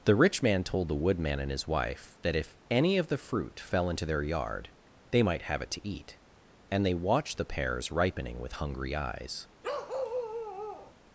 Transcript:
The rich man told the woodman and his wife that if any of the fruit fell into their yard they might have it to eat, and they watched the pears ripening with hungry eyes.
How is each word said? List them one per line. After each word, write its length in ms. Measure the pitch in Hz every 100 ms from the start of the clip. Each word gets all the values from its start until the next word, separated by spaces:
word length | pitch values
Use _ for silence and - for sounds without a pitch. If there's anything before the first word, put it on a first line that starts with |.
The 100 | -
rich 260 | 104 180 -
man 220 | 120 95
told 240 | 92 95 82
the 80 |
woodman 440 | 73 87 87 78 69
and 120 | 69
his 160 | 67 -
wife 500 | 76 60 - - -
that 120 | 87
if 220 | 80 - - -
any 260 | 120 170 196
of 120 | 160
the 100 | 143
fruit 400 | - 117 71 -
fell 300 | - 92 90
into 160 | 85
their 180 | 78 76
yard 460 | 73 80 55 50 - - - - -
they 100 | 120
might 220 | 104 80
have 180 | - 73
it 80 | -
to 180 | - 104
eat, 300 | 76 - - - - - - -
and 120 | 98
they 120 | 98
watched 420 | 87 90 131 - -
the 80 |
pears 460 | 80 - 65 62 64
ripening 480 | 78 90 - 64 60
with 140 | 62
hungry 420 | - 73 65 65
eyes. 520 | 73 65 - - - - - 440 571 - 508 480 494 453 453 440 381 427 339 - - -